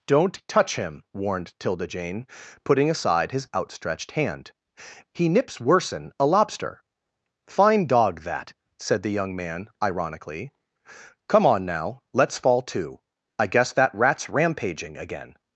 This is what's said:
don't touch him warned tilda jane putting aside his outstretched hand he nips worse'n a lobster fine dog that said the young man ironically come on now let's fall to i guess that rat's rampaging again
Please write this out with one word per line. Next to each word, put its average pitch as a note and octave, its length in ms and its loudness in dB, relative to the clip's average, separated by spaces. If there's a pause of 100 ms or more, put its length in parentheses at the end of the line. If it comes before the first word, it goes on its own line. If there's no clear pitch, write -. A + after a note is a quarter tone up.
don't D#3 400 2
touch - 300 2
him D#2+ 260 -6 (100)
warned G2 460 -4
tilda F#2 260 -2
jane F2+ 400 -8 (380)
putting C#3+ 260 4
aside E2+ 420 0
his C3+ 220 -6
outstretched - 600 -6
hand G#2 380 -4 (640)
he E3+ 160 2
nips G#3 300 0
worse'n A#2 600 0
a C#3 60 4
lobster F#3+ 560 0 (640)
fine G#3 400 4
dog A2+ 360 2
that D#2+ 320 -8 (260)
said A2 240 0
the G#2+ 80 -2
young G2 240 -4
man F2+ 340 -8 (140)
ironically E2+ 680 -6 (760)
come G#3 180 6
on G2+ 220 4
now F2 340 -6 (120)
let's B2+ 260 2
fall B2+ 240 2
to D#2 360 -6 (380)
i A2 80 2
guess A#2+ 280 2
that C3 200 2
rat's B2 340 2
rampaging F#2 720 -4
again C2+ 380 -12 (200)